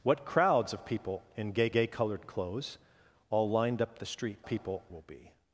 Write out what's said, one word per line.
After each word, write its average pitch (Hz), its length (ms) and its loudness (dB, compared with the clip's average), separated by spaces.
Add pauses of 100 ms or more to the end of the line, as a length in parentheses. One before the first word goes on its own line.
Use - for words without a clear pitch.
What - 220 2
crowds 160 480 4
of 101 120 -10
people 95 380 -4 (120)
in 107 160 -4
gay 113 180 2
gay 117 180 4
colored 107 420 -4
clothes 101 520 -6 (520)
All 107 200 2
lined 113 320 2
up - 160 -4
the 98 80 -8
street - 400 -8
people 95 440 -4
will 82 180 -16
be. 69 280 -20 (180)